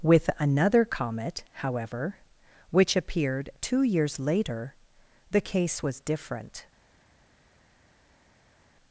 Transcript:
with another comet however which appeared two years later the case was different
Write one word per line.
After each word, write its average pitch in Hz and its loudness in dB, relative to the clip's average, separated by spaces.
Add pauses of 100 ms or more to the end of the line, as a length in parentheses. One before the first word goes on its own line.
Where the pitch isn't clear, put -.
with 160 6
another 156 4
comet 117 -6
however 127 -6 (560)
which 185 4
appeared 139 -2 (100)
two 262 0
years 170 2
later 135 -2 (560)
the 202 2
case 180 -2
was 139 -4
different 117 -8 (2250)